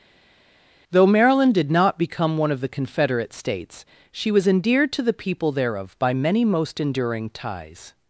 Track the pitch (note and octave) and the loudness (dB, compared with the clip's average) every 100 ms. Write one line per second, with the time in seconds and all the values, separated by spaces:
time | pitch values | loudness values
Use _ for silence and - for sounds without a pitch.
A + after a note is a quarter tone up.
0 | _ _ _ _ _ _ _ _ _ F3+ | _ _ _ _ _ _ _ _ _ 4
1 | F#3+ G#3+ A#3+ C4+ C4 F#3+ C#3+ E3 F#3+ - | 6 6 4 4 2 2 2 2 2 0
2 | E3+ - D#3+ D#3 D3+ C3+ B2+ - C3 - | -4 -2 -2 0 -2 -2 -6 -6 -6 -2
3 | C#3+ B2 G#2+ - - G2 - - - _ | -2 -2 -6 -8 -6 -6 -8 -20 -20 _
4 | _ - A3 G#3 F#3 F#3 G#3+ B3+ C#4+ - | _ -8 0 2 4 2 2 0 0 -2
5 | A#3 - F#3+ F3 D#3+ C#3 B2 G#2 F#2+ _ | -4 -4 -6 -4 -2 -2 -4 -4 -10 _
6 | B2+ C3 D3+ G#3+ A#3 E3+ D#3+ - D3 C3 | -2 0 0 0 2 0 -2 -4 -4 -2
7 | A#2+ A2+ A2 - A#2+ F#2 D#2 E2+ - _ | -4 -6 -8 -10 -12 -10 -14 -20 -20 _